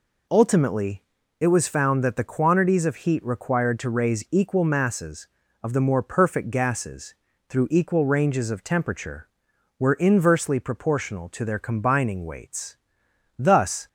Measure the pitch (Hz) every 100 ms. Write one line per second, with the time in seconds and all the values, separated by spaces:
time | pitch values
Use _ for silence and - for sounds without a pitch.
0 | _ _ _ 185 226 185 131 104 98 101
1 | _ _ _ _ 170 175 - 151 139 135
2 | 127 117 117 - 156 180 185 185 160 -
3 | 180 156 117 120 - 123 120 120 127 117
4 | 117 110 - 180 190 190 165 143 127 -
5 | 80 76 - _ _ _ 117 131 135 131
6 | - - 180 143 117 127 127 113 - 67
7 | - _ _ _ _ 131 127 165 165 170
8 | 139 143 147 131 113 107 - 175 156 95
9 | - 73 - _ _ _ _ _ 131 147
10 | 180 208 170 165 - 131 - 117 160 143
11 | - 98 85 - 110 107 - 113 120 139
12 | 120 95 82 69 55 - - _ _ _
13 | _ _ _ - 147 185 92 - -